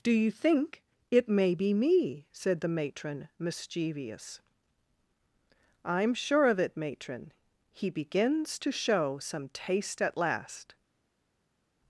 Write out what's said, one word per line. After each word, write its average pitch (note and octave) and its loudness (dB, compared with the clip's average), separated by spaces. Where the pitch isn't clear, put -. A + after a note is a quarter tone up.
"Do A#3+ 2
you A3 4
think D#4 2
it A#3+ 4
may F#3+ 4
be G3 2
me!" A3 2
said F3 0
the F3 -2
matron, D3+ -4
mischievous. D#3+ -6
"I'm F#3+ 0
sure C#4+ 2
of A3+ 4
it, F3 0
matron! C#3+ -8
He - -6
begins A#3 -2
to - -4
show D#3 0
some C#3 -8
taste - -4
at - -2
last." - -4